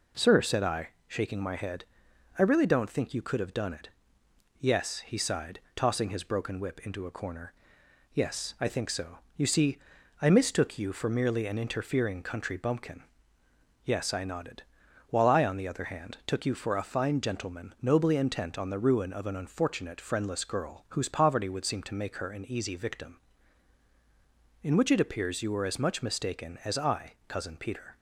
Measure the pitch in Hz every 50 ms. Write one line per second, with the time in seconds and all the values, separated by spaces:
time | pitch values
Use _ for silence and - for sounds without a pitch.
0 | _ _ _ - - 240 220 127 - - - 104 101 90 82 82 82 - _ _
1 | _ _ - - 110 - 110 98 98 95 90 - 104 92 87 90 - _ _ _
2 | _ _ _ _ _ _ - - 190 196 277 330 302 180 156 127 110 104 - 151
3 | 127 - - 120 - - - 117 95 90 - 117 104 95 80 76 - - _ _
4 | _ _ _ _ _ _ _ _ _ _ _ _ - 127 117 101 - - - -
5 | - - 120 104 - - 104 82 78 82 92 - _ _ _ - 135 123 - -
6 | 117 95 98 95 - _ 107 98 - - 95 92 98 90 - - - 104 95 101
7 | 92 87 - - - 90 82 82 85 - _ _ _ _ - _ _ _ _ _
8 | _ _ - 143 110 - - - - - - _ 123 120 - 131 110 - - -
9 | 85 80 - - _ _ _ - 147 - - 165 151 143 135 - - - - -
10 | - - _ - 147 151 180 247 262 - - - 139 - - - 104 95 95 -
11 | - 113 113 123 123 123 113 117 110 101 101 110 117 110 - 113 - - - 131
12 | 120 107 92 90 87 - - 113 - - 95 87 - 120 123 - - - 80 82
13 | - _ _ _ _ _ _ _ _ _ _ _ _ _ _ _ _ - 120 92
14 | - - - 92 95 95 90 87 85 - - - - _ _ _ _ - - -
15 | _ _ - 113 113 120 131 160 147 98 95 98 95 90 90 - 87 - 95 82
16 | 82 - - - - - - 131 - 139 117 - - 117 101 98 98 - - 131
17 | 127 143 147 139 - 113 98 - - 95 87 87 87 95 - _ - 127 143 160
18 | 156 160 156 139 135 127 - - 98 82 - 95 95 95 98 98 113 135 131 113
19 | 92 90 98 101 98 107 98 92 90 - - - 165 151 - - 92 85 87 -
20 | - - 123 107 104 98 90 - - - - 98 82 73 78 - _ _ - 147
21 | 127 - - - 156 151 139 123 101 95 92 95 - - 107 98 - - 101 101
22 | 104 98 - - 101 90 104 101 98 95 127 120 107 104 90 85 110 110 - -
23 | 80 80 87 _ _ _ _ _ _ _ _ _ _ _ _ _ _ _ _ _
24 | _ _ _ _ _ _ _ _ _ _ _ _ - 143 147 190 262 - 285 208
25 | 151 - - 110 95 90 90 - - 107 104 101 98 95 - - 131 175 - -
26 | - 107 - - - 95 87 - - 82 87 - - 107 98 135 147 147 113 82
27 | - - - _ _ _ - 95 - 87 80 - - 117 95 - - - - _